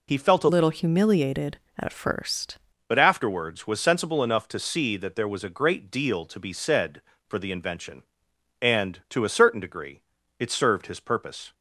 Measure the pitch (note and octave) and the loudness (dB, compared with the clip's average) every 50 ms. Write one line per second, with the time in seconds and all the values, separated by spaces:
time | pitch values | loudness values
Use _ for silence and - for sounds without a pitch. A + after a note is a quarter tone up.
0 | _ - C#3+ C3+ - G3+ F#3 F3+ - - E3+ F3 D#3+ D#3+ D#3 - - E3 E3 F#3 | _ -2 -2 2 4 4 4 6 6 4 4 6 4 2 2 0 0 2 2 4
1 | G#3 G#3+ G#3 E3+ C#3 C3+ C3+ C#3+ D3 D3 - - _ _ _ - - - - - | 4 4 4 4 2 0 -2 -4 -6 -6 -8 -12 _ _ _ -8 -8 -8 -8 -6
2 | - - - - - - - - - - - - _ _ _ _ _ _ A#2 B2+ | -4 -4 -4 -4 -4 -6 -8 -8 -8 -12 -14 -20 _ _ _ _ _ _ 4 6
3 | D3+ F#3 F3+ - D3 G#2+ F#2+ F2 D#2+ D#2+ E2 - - - G#2+ - - E3+ E3+ F3 | 6 6 4 2 -2 -2 -2 -2 -6 -6 -10 -10 -6 -4 -4 2 2 2 2 2
4 | - D#3+ D#3+ D3+ B2+ A#2 A2+ A2 - _ - G2+ - - - F3 C#3+ A#2 G#2 F#2 | 0 -2 0 0 2 2 2 0 0 _ -8 -8 -6 -4 -4 -2 -2 -2 -2 -4
5 | F#2+ F#2+ - A#2 G#2+ G#2 G2+ F#2 G2+ F#2+ F2 - C#3 D#3+ - - G2+ F#2+ - B2+ | -6 -6 -4 -4 -4 -2 -4 -6 -8 -10 -4 0 0 0 0 -2 -6 -8 -6 -2
6 | D3 C3 G2+ F2 E2 - - G#2 F#2 G2 E2+ - - - D3+ A#2+ F2 D#2 C#2+ - | 0 0 -2 -2 -4 -8 -14 -10 -10 -10 -8 -6 0 2 2 2 2 -2 -8 -18
7 | _ _ _ _ _ _ - G2+ F#2 G2 F#2 F2+ E2+ F#2 E2+ E2+ - - D2 C2 | _ _ _ _ _ _ -6 -6 -4 -4 -6 -4 -4 -6 -6 -6 -10 -14 -16 -18
8 | _ _ _ _ _ _ _ _ _ _ _ _ B2 A#2+ A#2 G#2+ G2 F#2+ F2 - | _ _ _ _ _ _ _ _ _ _ _ _ 2 2 2 2 0 -2 -6 -12
9 | _ _ - C3 A2 G2+ - - A#3 A#3 A#3 G#2+ F2+ F2+ - E2+ D2 C#2+ C#2+ _ | _ _ -2 -2 0 0 4 4 4 4 4 -2 -10 -8 -10 -12 -12 -12 -14 _
10 | _ _ _ _ _ _ _ _ A#2+ - - - D3 A#2+ G#2 F2+ - - F2+ - | _ _ _ _ _ _ _ _ -6 -6 -2 2 2 2 2 2 -2 -10 -14 -14
11 | _ - A#2+ G#2+ - - - - - - _ _ | _ -4 -4 -4 -4 -10 -16 -16 -18 -20 _ _